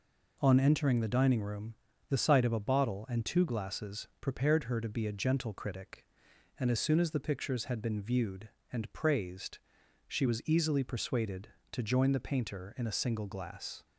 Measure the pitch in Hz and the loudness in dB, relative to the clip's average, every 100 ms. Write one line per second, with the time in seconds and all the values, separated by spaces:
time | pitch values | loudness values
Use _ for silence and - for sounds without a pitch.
0 | _ _ _ _ 139 131 139 151 143 123 | _ _ _ _ 6 8 6 4 4 2
1 | 110 123 135 120 104 104 110 - _ _ | 2 2 4 2 0 -6 -8 -12 _ _
2 | _ 135 - 139 120 110 104 135 127 98 | _ 0 4 6 4 0 2 2 2 -2
3 | 110 117 - 175 170 113 95 - 104 104 | -4 -4 0 0 2 -2 -4 -6 -8 -10
4 | - _ - - 143 156 120 117 110 110 | -14 _ -6 -2 0 0 0 -4 -2 -4
5 | 107 101 131 131 117 - 104 95 95 - | -4 -2 0 0 -2 -6 -6 -8 -12 -18
6 | _ _ _ _ _ _ 123 117 - 156 | _ _ _ _ _ _ 0 0 2 2
7 | 170 147 - 139 - 127 - 117 113 104 | 2 -2 -4 -4 -2 -4 -4 -4 -2 -4
8 | 101 123 107 95 107 _ _ 120 107 - | 0 0 0 -4 -14 _ _ -6 -6 -2
9 | 160 135 90 92 - - _ _ _ _ | 0 0 -2 -8 -12 -14 _ _ _ _
10 | _ - 127 117 - 160 156 143 131 120 | _ 0 0 0 2 2 2 0 0 -4
11 | - 123 107 92 - _ _ - 107 127 | -2 -2 -2 -4 -10 _ _ -6 0 4
12 | 135 135 - 135 113 98 95 - 117 - | 4 2 0 -2 -2 -6 -10 -6 -4 -2
13 | 127 110 101 98 87 - - - _ | -2 -2 -4 -6 -8 -10 -12 -14 _